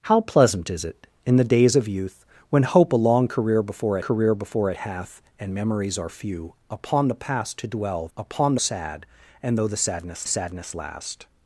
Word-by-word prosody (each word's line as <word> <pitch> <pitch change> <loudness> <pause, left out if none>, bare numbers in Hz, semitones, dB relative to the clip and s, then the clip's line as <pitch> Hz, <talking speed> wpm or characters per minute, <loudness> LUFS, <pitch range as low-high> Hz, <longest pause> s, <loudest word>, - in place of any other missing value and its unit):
How 220 +1 +5
pleasant 115 - +4
is 85 -3 -5
it, 80 - -11 0.2
in 125 - +5
the 130 - +7
days 125 +2 +5
of 135 -6 +4
youth, 95 -2 -7 0.2
When 145 -2 +5
hope 170 +6 +5
a - - +4
long 120 +1 +4
career 110 -2 +1
before 105 -1 -3
career 110 +1 +1
before 105 -1 -2
it 90 - -6
hath, 90 -3 -10 0.2
And 100 -2 -8
memories 100 -2 -2
are 85 - -6
few, 85 -5 -10 0.2
upon 140 -2 0
the 120 - -1
past 130 +1 -5
To 120 - -7
dwell, 100 -8 -5
upon 140 +5 0
sad, 80 -9 -3 0.4
and 120 -2 -1
though 110 -1 0
the 105 0 -6
sadness 85 -4 -3
sadness 90 0 -4
last! - - -10
110 Hz, 190 wpm, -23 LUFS, 95-125 Hz, 0.4 s, the